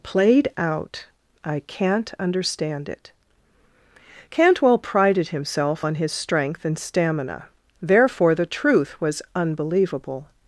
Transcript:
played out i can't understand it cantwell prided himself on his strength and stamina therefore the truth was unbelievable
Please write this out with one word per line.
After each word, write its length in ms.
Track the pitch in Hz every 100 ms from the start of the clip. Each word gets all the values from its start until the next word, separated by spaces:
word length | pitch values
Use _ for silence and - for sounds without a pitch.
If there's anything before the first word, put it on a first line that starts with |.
played 460 | - 190 202 262 285 -
out 480 | 165 156 - - - _ _ _
i 160 | 160 151
can't 500 | - - 185 208 220 -
understand 720 | 185 185 180 - 156 143 143
it 220 | - - _ _ _ _ _ _ _ _ _ _ - -
cantwell 480 | - 339 359 262 233
prided 480 | - 202 196 190 160
himself 580 | 147 143 - 143 156
on 120 | 156
his 180 | 156 160
strength 500 | - - 160 139 -
and 160 | 160 156
stamina 680 | - 185 165 156 131 76 - _ _ _
therefore 540 | 170 202 254 - 170
the 100 | 160
truth 540 | 170 - 294 226 143 -
was 200 | 156 151 -
unbelievable 920 | 180 170 156 151 185 185 139 - 135 147 _